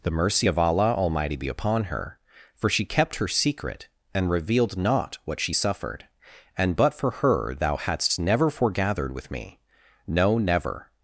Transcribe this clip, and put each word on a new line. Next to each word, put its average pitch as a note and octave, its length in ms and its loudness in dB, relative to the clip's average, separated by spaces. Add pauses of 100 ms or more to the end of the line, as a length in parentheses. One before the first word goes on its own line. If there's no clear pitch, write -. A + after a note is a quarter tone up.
The E2+ 80 0
mercy F2+ 380 2
of E2+ 140 2
Allah F2 360 4
Almighty D#2 420 0
be C2+ 120 -6
upon G#2+ 360 -2
her, A#1 340 -8 (360)
for - 140 0
she G2+ 160 0
kept - 320 0
her G#2 100 -2
secret - 640 -4 (240)
and F#2 160 0
revealed F#2+ 480 2
not G#2+ 480 0
what D2+ 160 -6
she D#2+ 140 -4
suffered, - 540 -4 (500)
and F#2 180 2
but D3 180 4
for C3 180 -2
her C2+ 440 0
thou D2 220 -2
hadst - 420 -2
never A2+ 320 2
foregathered F#2+ 600 0
with C2 180 -10
me; A1 300 -10 (460)
no, F#2 300 4
never! F2 520 0 (160)